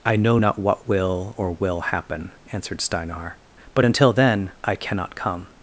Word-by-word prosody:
"I 115 -1 +3
know 115 +2 +4
not 105 -2 +3
what 100 +1 -1
will 95 +1 -1
or 95 -4 -3
will 85 0 -2
happen," - - -4 0.2
answered - - -7
Steinar, 85 +1 -4 0.4
"but 130 -2 +5
until 125 +2 +6
then 110 -7 +3
I - - +1
cannot - - -5
come. 90 +2 -5
100 Hz, 170 wpm, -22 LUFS, 90-115 Hz, 0.4 s, until